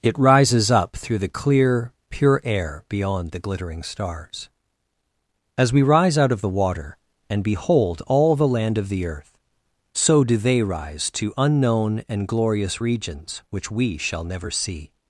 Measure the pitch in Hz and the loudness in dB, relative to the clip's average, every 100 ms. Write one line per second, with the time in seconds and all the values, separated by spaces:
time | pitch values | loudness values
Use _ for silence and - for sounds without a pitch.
0 | 117 123 131 135 139 120 104 117 87 - | 0 4 6 6 6 4 4 2 2 -8
1 | - 110 95 - 143 135 131 123 120 _ | -6 -4 -4 -4 0 2 4 2 -2 _
2 | _ - 143 139 127 101 80 73 _ 101 | _ 0 2 2 0 -4 -4 -10 _ -4
3 | 98 95 85 87 101 92 90 80 - - | -2 -2 -4 -8 -6 -6 -6 -10 -10 -8
4 | 95 82 82 - - _ _ _ _ _ | -6 -8 -12 -16 -18 _ _ _ _ _
5 | _ _ _ _ _ - 123 139 139 151 | _ _ _ _ _ -2 2 4 4 4
6 | 180 147 135 110 98 95 95 80 76 - | 4 2 2 2 -2 0 -2 -2 -10 -16
7 | _ _ _ 104 101 104 - 165 104 104 | _ _ _ -2 0 -2 2 2 2 -2
8 | - 135 160 147 147 117 110 110 98 98 | -2 2 2 2 2 2 0 -2 -2 -4
9 | 87 73 _ _ _ _ _ _ _ - | -4 -6 _ _ _ _ _ _ _ -2
10 | - 151 123 113 117 123 104 82 76 78 | 4 4 4 2 2 2 0 -4 -8 -8
11 | - - 104 - 143 147 127 113 107 110 | -8 -4 -6 0 2 4 4 2 0 -4
12 | - 104 98 117 113 107 98 - 117 120 | -4 -6 -2 0 0 0 -2 -4 -2 -2
13 | - 73 - - _ 101 - 107 123 78 | -4 -12 -14 -16 _ -10 -6 -4 -4 -4
14 | - 82 85 90 85 - - 82 78 _ | -6 -6 -6 -8 -6 -6 -6 -8 -14 _